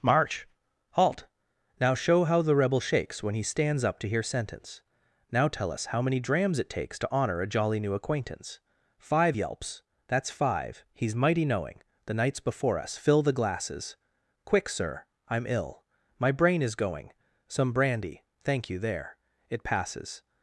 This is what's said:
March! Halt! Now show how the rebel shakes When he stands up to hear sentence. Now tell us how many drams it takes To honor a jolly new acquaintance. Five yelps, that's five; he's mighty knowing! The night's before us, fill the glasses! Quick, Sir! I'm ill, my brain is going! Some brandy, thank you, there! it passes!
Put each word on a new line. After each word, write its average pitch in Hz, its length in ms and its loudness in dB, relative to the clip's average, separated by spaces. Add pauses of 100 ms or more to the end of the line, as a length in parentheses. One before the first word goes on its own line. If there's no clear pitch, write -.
March! - 440 2 (440)
Halt! 165 360 2 (520)
Now 127 140 4
show 170 300 4
how 170 180 4
the 156 140 4
rebel 131 240 4
shakes - 420 0
When 104 140 0
he 110 80 -2
stands 147 400 0
up 104 160 0
to 104 100 -4
hear 113 140 0
sentence. - 580 -6 (500)
Now 131 160 4
tell 95 240 -2
us - 160 -6
how 117 140 -2
many 131 180 2
drams 160 380 0
it - 140 -2
takes - 280 -6
To - 120 -4
honor 123 280 0
a 95 80 -2
jolly 107 320 0
new 104 140 -2
acquaintance. - 680 -6 (380)
Five 156 400 2
yelps, - 480 -6 (240)
that's - 240 -2
five; 85 640 -2
he's 113 240 -4
mighty 160 260 2
knowing! 98 380 -2 (240)
The 110 80 -6
night's 117 260 0
before 113 400 -2
us, - 180 -10
fill 151 260 4
the 147 100 2
glasses! 98 640 -4 (480)
Quick, - 240 0
Sir! 80 340 -6 (240)
I'm 117 180 -4
ill, 107 380 -4 (340)
my 127 140 0
brain 170 300 2
is 113 140 -2
going! 90 360 -4 (380)
Some 127 240 0
brandy, 117 500 -2 (180)
thank 135 280 -2
you, 92 100 -4
there! 95 380 -4 (320)
it 117 160 -6
passes! - 580 -6 (200)